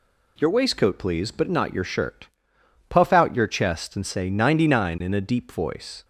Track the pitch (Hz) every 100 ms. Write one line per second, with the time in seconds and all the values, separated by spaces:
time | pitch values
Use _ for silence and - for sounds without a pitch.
0 | _ _ _ - 151 226 269 - 107 -
1 | 95 85 104 - 160 160 101 - 90 -
2 | 69 _ - _ _ _ _ _ _ 175
3 | 175 180 160 123 107 - 101 82 - 101
4 | 95 104 92 101 120 156 160 127 92 -
5 | 90 101 98 123 - - 80 50 - -